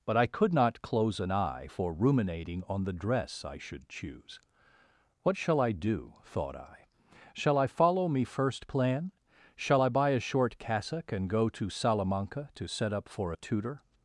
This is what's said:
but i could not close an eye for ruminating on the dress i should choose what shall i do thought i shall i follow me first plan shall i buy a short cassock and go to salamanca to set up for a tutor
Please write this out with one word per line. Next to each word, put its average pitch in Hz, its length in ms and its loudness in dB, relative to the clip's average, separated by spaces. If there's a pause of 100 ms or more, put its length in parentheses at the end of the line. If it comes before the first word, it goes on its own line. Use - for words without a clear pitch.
but 110 120 2
i 120 80 6
could 202 280 0
not 120 280 4
close 110 380 0
an 92 120 -2
eye 73 360 0
for 90 240 -2
ruminating 90 760 0
on 98 160 -2
the 95 100 -2
dress 101 500 -4
i 76 140 -10
should - 320 -14
choose - 500 -14 (840)
what 190 120 0
shall 156 240 2
i 120 120 4
do 92 420 -2 (100)
thought 71 320 -6
i - 300 -18 (480)
shall 147 240 2
i 135 100 4
follow 180 400 2
me 135 160 2
first 135 420 -2
plan 135 460 0 (440)
shall 135 260 4
i 131 80 6
buy 135 220 2
a 131 100 2
short 123 400 0
cassock 113 520 -4
and 95 160 -2
go 110 220 2
to 104 180 -4
salamanca 101 840 0
to 87 140 -8
set 107 240 -2
up 104 160 -4
for 90 240 -4
a 82 60 -4
tutor 117 460 -4 (240)